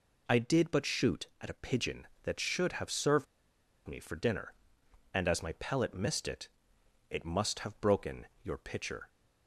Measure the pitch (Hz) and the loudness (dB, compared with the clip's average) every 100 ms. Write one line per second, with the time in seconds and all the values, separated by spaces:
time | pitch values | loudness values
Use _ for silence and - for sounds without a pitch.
0 | _ _ - 120 120 165 165 147 - - | _ _ 2 2 6 4 4 2 0 2
1 | 123 76 - _ - - - 123 - 65 | 2 2 -6 _ -12 -10 -2 0 0 -6
2 | - - 85 85 - - 180 - 95 - | -14 -8 -6 -4 -2 0 -2 -2 -4 0
3 | 147 147 - _ _ _ _ _ - 67 | 4 4 2 _ _ _ _ _ -12 -12
4 | - 80 117 104 - - _ _ _ - | -8 -2 0 0 -6 -16 _ _ _ -20
5 | _ 98 87 85 82 - - 135 110 - | _ 0 2 2 0 -6 -2 0 0 0
6 | 95 - - 65 - _ _ _ _ _ | -2 -2 -4 -8 -12 _ _ _ _ _
7 | _ 78 78 87 107 - 107 - 107 98 | _ -6 0 0 0 -2 -8 0 4 4
8 | - 64 - _ - 69 - 101 - 62 | 2 -8 -14 _ -8 -8 -6 -6 -6 -8
9 | - _ _ _ | -10 _ _ _